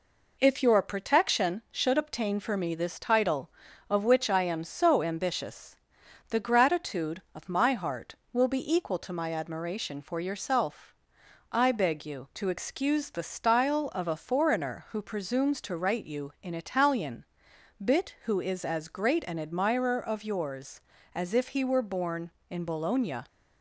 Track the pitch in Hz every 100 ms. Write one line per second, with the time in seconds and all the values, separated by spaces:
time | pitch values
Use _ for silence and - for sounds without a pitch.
0 | _ _ _ _ 269 262 247 214 - 196
1 | - 294 381 - 180 196 _ - 254 269
2 | 294 - 214 202 - 196 170 165 170 -
3 | - 220 196 147 170 _ - - _ 202
4 | 214 254 - 190 180 165 165 - 349 247
5 | 165 165 180 - 104 - - _ _ _
6 | - - _ 226 214 240 262 339 - 185
7 | 156 175 _ - - 180 240 240 170 127
8 | - - _ 240 254 262 - 339 - 175
9 | - 175 165 160 160 160 170 214 - 143
10 | - 170 180 202 - 247 160 - - _
11 | _ _ - - _ 226 254 226 180 156
12 | 151 143 131 - 196 175 - - 277 302
13 | 285 - 165 - 233 233 269 294 302 -
14 | 170 156 - 262 320 208 139 120 - 214
15 | 202 214 185 247 277 285 - 170 185 226
16 | - 147 143 _ 185 170 - 262 285 254
17 | 147 117 - _ _ - - _ 202 302
18 | - - - 196 160 185 - 160 160 -
19 | 220 330 - 165 156 170 202 247 254 247
20 | - 214 214 196 147 135 139 - _ _
21 | _ - 180 226 247 277 262 262 208 185
22 | 175 170 170 _ _ 175 170 160 160 262
23 | 214 127 139 _ _ _